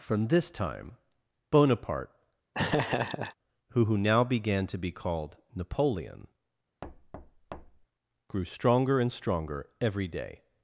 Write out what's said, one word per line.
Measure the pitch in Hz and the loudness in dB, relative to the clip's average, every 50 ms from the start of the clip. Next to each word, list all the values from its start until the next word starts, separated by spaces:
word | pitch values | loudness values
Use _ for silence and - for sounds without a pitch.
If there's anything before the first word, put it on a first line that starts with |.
From | - - 113 104 110 113 | -2 -2 0 0 2 2
this | 156 175 - - | 2 2 2 0
time | - - 101 76 58 50 50 80 110 _ _ _ _ _ _ _ _ _ _ _ | -6 -4 -4 -4 -4 -8 -12 -16 -18 _ _ _ _ _ _ _ _ _ _ _
Bonaparte, | - 147 147 139 123 - - - 78 67 - - _ _ _ _ _ _ _ _ _ - - - - 151 127 - - 123 120 - - - - - - _ _ _ _ _ _ _ | 6 6 6 6 4 0 0 -6 -6 -6 -6 -8 _ _ _ _ _ _ _ _ _ -4 -2 0 0 0 0 0 -2 -2 -2 -4 -4 -8 -8 -10 -12 _ _ _ _ _ _ _
who | - 123 113 | 2 2 4
who | 107 110 | 4 4
now | 101 101 107 110 117 123 | 2 4 4 4 4 4
began | 123 131 117 104 110 101 98 98 | 2 0 0 0 0 0 0 0
to | 92 - | -2 -4
be | 95 85 90 | -4 -4 -6
called | - - - 92 85 80 78 76 - - _ _ - | -6 -4 -4 -2 -2 -2 -4 -8 -12 -20 _ _ -8
Napoleon, | 92 82 _ - - 143 147 110 90 69 50 - 50 - _ _ _ _ _ _ _ _ _ _ _ - - - - - - - - - - _ _ _ _ - - - - - - _ _ _ _ _ _ _ _ _ _ | -8 -8 _ -2 0 0 0 0 -2 -6 -10 -14 -16 -20 _ _ _ _ _ _ _ _ _ _ _ -14 -14 -14 -18 -20 -18 -18 -18 -18 -20 _ _ _ _ -18 -18 -18 -20 -20 -20 _ _ _ _ _ _ _ _ _ _
grew | - 98 90 | -4 -4 -4
stronger | - - - - 123 120 127 135 131 139 131 | -4 -8 0 4 4 4 4 4 2 2 2
and | 120 123 | 2 0
stronger | - - - 117 92 82 80 73 73 71 - - _ _ | -2 -4 -2 -2 -2 0 -2 -4 -6 -8 -8 -12 _ _
every | - 110 95 101 95 | -2 -2 0 0 -4
day. | 87 80 73 60 50 50 - _ _ _ _ | -4 -4 -8 -8 -8 -12 -18 _ _ _ _